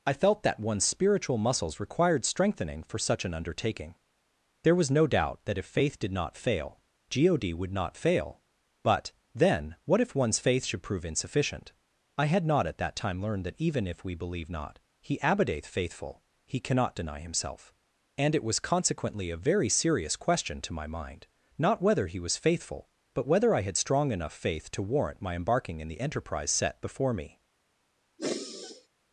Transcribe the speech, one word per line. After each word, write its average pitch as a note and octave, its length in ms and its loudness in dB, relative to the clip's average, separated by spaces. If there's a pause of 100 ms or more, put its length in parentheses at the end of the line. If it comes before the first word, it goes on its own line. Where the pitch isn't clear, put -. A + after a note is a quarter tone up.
I C#3+ 100 2
felt G#3 280 4
that - 180 0
one's G#2+ 240 0
spiritual F#3 540 2
muscles G#2+ 420 0
required E3 460 2
strengthening F2+ 560 0
for - 160 -8
such - 260 0
an F2 120 -4
undertaking. E2 580 -4 (680)
There D#3+ 100 8
was F3 160 4
no D3+ 160 6
doubt E2+ 400 2
that F#2+ 140 -2
if F2 60 -8
faith - 340 0
did G2+ 120 -2
not F2+ 240 -2
fail, E2 440 -2 (320)
GOD B2+ 420 2
would F2+ 180 -4
not F#2+ 260 -4
fail; C3+ 440 0 (400)
but, - 300 2 (240)
then, G#2 480 2
what F3+ 160 4
if - 160 -2
one's A#2+ 240 2
faith B2+ 260 2
should - 180 -4
prove F2 220 -4
insufficient? - 680 -2 (440)
I D3 100 2
had E3+ 180 4
not C#3+ 200 4
at D#2 120 -4
that E2 180 -4
time F#2 260 -4
learned G2+ 240 -2
that F2 140 -6
even D3 280 0
"if E2+ 180 -6
we F#2 100 -4
believe E2+ 340 -6
not, D#2+ 300 -8 (220)
He - 200 -4
abideth C#3 460 0
faithful, - 560 -6 (220)
He B2+ 160 -4
cannot B2+ 340 0
deny D2 240 -6
Himself"; - 540 -8 (440)
and D3+ 180 2
it C3+ 80 2
was A2 180 0
consequently G#2 680 -2
a E2+ 140 -6
very E3+ 220 2
serious A2 480 0
question D#2 460 -2
to - 120 -8
my D2+ 140 -6
mind, D#2 400 -10 (300)
not F#3 240 2
whether F3+ 240 4
He F2 140 -6
was F2 180 -2
faithful, - 540 -2 (240)
but B2 120 -2
whether G3+ 280 4
I A2 80 2
had F#2+ 160 -2
strong C#3 340 2
enough E2+ 220 -4
faith - 400 -4
to G#2+ 100 -4
warrant G2+ 400 -2
my F2 140 -4
embarking F2 420 -2
in D#2 80 -8
the D#2+ 140 -8
enterprise D#2+ 500 -4
set - 300 0
before C3 320 -2
me. D2+ 260 -6 (1700)